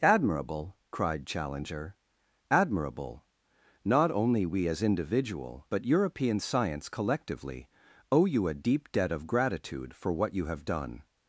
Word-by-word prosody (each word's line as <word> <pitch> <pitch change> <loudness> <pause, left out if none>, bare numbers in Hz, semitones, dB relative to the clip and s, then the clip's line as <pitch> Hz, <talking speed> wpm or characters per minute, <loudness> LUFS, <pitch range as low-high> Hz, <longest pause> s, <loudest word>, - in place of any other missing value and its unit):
"Admirable!" 80 +5 +3 0.2
cried 75 -5 -2
Challenger. 75 +4 -6 0.5
"Admirable! 70 -5 +1 0.6
Not 155 +6 +5
only 110 -2 +3
we 90 0 0
as 80 +3 -2
individual, 90 - -1
but 100 - -2
European 140 - +2
science 75 -5 -1
collectively, 65 -2 -4 0.4
owe 155 +7 +7
you 120 - +2
a 80 - -2
deep 130 - 0
debt 90 -2 +2
of 80 -1 -4
gratitude 80 - -1
for 90 - -3
what 105 +4 -1
you 90 -3 -1
have 80 -2 -7
done. - - -5
90 Hz, 135 wpm, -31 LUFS, 75-115 Hz, 0.6 s, owe